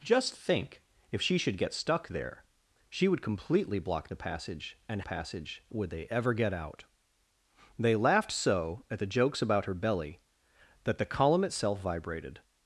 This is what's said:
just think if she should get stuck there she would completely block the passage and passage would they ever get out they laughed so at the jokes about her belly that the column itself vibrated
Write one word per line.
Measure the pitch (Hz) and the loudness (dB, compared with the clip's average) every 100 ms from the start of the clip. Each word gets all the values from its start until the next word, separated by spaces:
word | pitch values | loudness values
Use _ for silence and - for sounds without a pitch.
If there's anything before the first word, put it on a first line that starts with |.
just | - 254 - | 4 2 2
think | - - 151 - - _ _ _ | -4 0 0 0 -12 _ _ _
if | 95 | -2
she | - 180 | 2 2
should | - 95 | 0 0
get | 104 | -2
stuck | - - 165 - | -2 0 -2 -2
there | 80 - - _ _ _ _ _ | -6 -6 -10 _ _ _ _ _
she | - 190 | 0 2
would | 170 | 2
completely | - 101 - 180 190 101 | 0 -4 2 0 2 -4
block | 92 80 - | -2 -4 -4
the | |
passage | 90 92 85 - 80 - - - | -8 -6 -6 -8 -10 -10 -14 -6
and | 104 | -6
passage | - 85 85 95 76 - _ | -4 -6 -6 -8 -10 -14 _
would | 110 92 | -6 -4
they | 82 - | -6 -4
ever | 117 120 | 0 0
get | 113 107 | 2 0
out | 90 78 - - _ _ _ _ _ _ _ - - | -2 -8 -12 -20 _ _ _ _ _ _ _ -18 0
they | 117 | 4
laughed | 110 123 202 - | 6 6 4 2
so | - 135 95 82 98 - | 0 2 2 0 -6 -8
at | 104 | -6
the | 98 | -2
jokes | 123 131 - | 4 2 2
about | 117 104 | 2 2
her | 98 | 2
belly | 90 110 95 73 80 _ _ _ _ _ _ | -2 0 0 -4 -10 _ _ _ _ _ _
that | - - | -4 -2
the | |
column | - - 143 175 | -2 4 4 4
itself | 190 - 107 101 | 2 0 -2 0
vibrated | 92 85 85 82 69 - _ _ | -2 -4 -6 -8 -10 -16 _ _